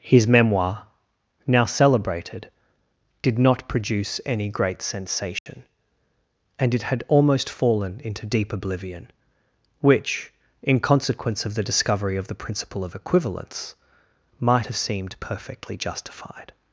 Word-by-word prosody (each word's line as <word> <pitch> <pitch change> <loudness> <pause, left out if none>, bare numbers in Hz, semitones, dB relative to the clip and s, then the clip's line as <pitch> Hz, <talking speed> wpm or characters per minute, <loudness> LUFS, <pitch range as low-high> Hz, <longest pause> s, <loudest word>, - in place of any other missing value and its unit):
His 125 -4 +6
memoir, 105 -5 +4 0.6
now 125 -2 +5
celebrated, 115 -10 +1 0.7
did 125 -2 +1
not 130 0 +4
produce 105 -3 -2
any 110 -7 -2
great 95 -2 -2
sensation, 95 -2 -5 1.0
and 125 -2 +2
it 120 -3 0
had 130 -2 -2
almost 145 -2 +4
fallen 105 -4 -1
into 110 -1 -8
deep 105 -1 -1
oblivion, 95 -3 -7 0.7
which, - - +3 0.3
in 130 -2 +3
consequence 130 -5 +1
of 105 -1 -5
the 110 - -1
discovery 100 -1 +1
of 95 0 -5
the - - -8
principle 105 -2 -6
of 90 - -10
equivalence, 180 -1 -2 0.6
might 120 -2 +3
have - - -6
seemed 95 -4 -4
perfectly - - -9
justified. - - -9
110 Hz, 120 wpm, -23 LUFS, 100-125 Hz, 1.0 s, His